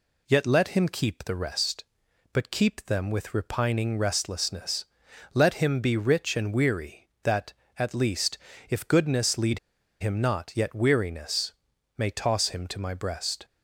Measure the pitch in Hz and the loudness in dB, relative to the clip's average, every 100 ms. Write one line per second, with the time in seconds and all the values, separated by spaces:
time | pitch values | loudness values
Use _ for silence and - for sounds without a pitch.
0 | _ _ _ 139 127 143 180 196 180 - | _ _ _ 2 4 2 4 2 0 0
1 | 120 - - 92 82 - - - - _ | -2 -2 -8 -4 -4 -2 -4 -6 -12 _
2 | _ _ _ - - - 208 - - 101 | _ _ _ -4 -4 0 0 0 -2 -2
3 | 98 107 - 107 - - 120 113 113 110 | 0 -2 -2 -4 -4 0 0 2 0 0
4 | 104 - - 90 - 85 - - - _ | 0 0 -4 -6 -4 -6 -6 -6 -8 _
5 | _ - - 123 160 - 151 135 120 113 | _ -20 -6 2 2 4 0 2 2 2
6 | 107 165 - 120 104 110 147 95 82 - | 4 2 2 -2 -2 2 2 0 -6 -16
7 | _ _ - 104 - _ _ - 123 123 | _ _ 0 0 -4 _ _ -6 -4 0
8 | 127 90 - - - - - 120 - 165 | 0 0 -4 -6 -18 -20 -6 -6 4 4
9 | 151 127 117 - 113 110 _ _ _ _ | 4 0 0 0 0 0 _ _ _ _
10 | 104 101 123 92 - - 107 107 123 139 | -4 0 0 0 -4 -4 -2 2 2 2
11 | 90 80 76 - - _ _ _ _ - | 0 -6 -6 -6 -6 _ _ _ _ -4
12 | 107 - 120 107 - 92 90 98 95 92 | -4 0 0 0 0 -4 -8 -6 -6 -4
13 | 98 82 - - - _ | -6 -4 -6 -8 -12 _